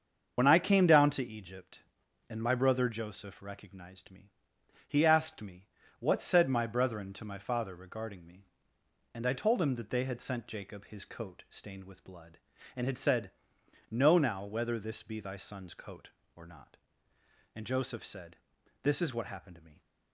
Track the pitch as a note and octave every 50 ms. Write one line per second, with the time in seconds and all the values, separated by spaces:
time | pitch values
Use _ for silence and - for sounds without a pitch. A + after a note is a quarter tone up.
0 | _ _ _ _ _ _ _ - B2+ C#3 D#3 F3+ - - G3+ G3 F#3 E3 D#3+ D3
1 | C#3+ D3 - - B2+ G#2+ A2 A2 F#2+ F2 F#2+ F#2+ - _ - - _ _ _ _
2 | _ _ _ _ _ _ A2 A2 A2+ A#2 B2+ A#2+ C3 C3+ B2+ B2+ B2+ A#2+ G#2+ A2
3 | A2 G#2+ G2+ - - G2+ - - G2 G2+ G2 - - F#2 G2 F#2+ F2+ F2+ F#2 -
4 | - - F#2 F2+ F#2+ G#2 _ _ _ _ _ _ _ _ _ - _ _ - C#3+
5 | D#3+ D#3+ D#3 D#3+ D3+ - - - A2 G2 F2+ F#2 F#2+ _ _ _ _ - _ _
6 | A#2+ C3+ F#3+ - - - - F3 E3+ C3+ C3 A#2+ A#2 A2 G#2 B2 B2+ B2 A2+ G#2
7 | G2 F#2+ G2 - G#2+ G#2+ G2 G2 - - A#2+ A#2 A2+ G2 F#2 F2 F#2 F#2 - A2+
8 | A2+ A2 G2+ F2+ E2+ E2+ F2+ G2 G#2 _ _ _ _ _ _ _ _ _ _ _
9 | _ _ - A2+ A#2 B2+ C3+ - - G#3+ A#3+ G#3+ E3+ C#3 B2+ A#2 A2+ - - B2
10 | B2+ C3 B2 - - - B2+ A#2+ A2 - - G#2 G2 - G#2 G2+ - - G#2+ G2+
11 | - _ - - A2+ F#2+ F2+ - - _ - - - G#2 G2 G2 F#2+ F#2+ F#2 -
12 | _ - F#2 F2 E2 E2+ E2 _ _ _ _ _ - - - B2+ A#2+ C3 C3 -
13 | - D3 C3 A#2 A2 - _ _ _ _ _ _ _ _ _ - _ _ A2+ A#2
14 | C3+ D3+ F3 F3 D3 A#2+ G2+ F#2+ G2+ G2+ G#2 A2+ A#2+ A2+ A#2 A2+ G2 A2 A2 -
15 | - - A2 A2 - G2 G2 F#2+ - - G#2+ G2 F#2+ F2 - - - - F#2+ -
16 | - - _ _ _ _ _ - E2+ E2+ E2+ D2 B1 _ - _ _ _ _ _
17 | _ _ _ _ _ _ _ _ _ _ _ A2+ A2 G#2 C3 C3 B2+ - - G#2+
18 | - - - G2 F2 E2 - _ _ _ _ _ _ _ _ _ - C#3 C#3+ -
19 | F3 D3 A#2 A#2 G#2 - G2+ F2+ - F#2+ E2+ D#2+ D#2 D#2 D#2 F2 _ _ _ _
20 | _ _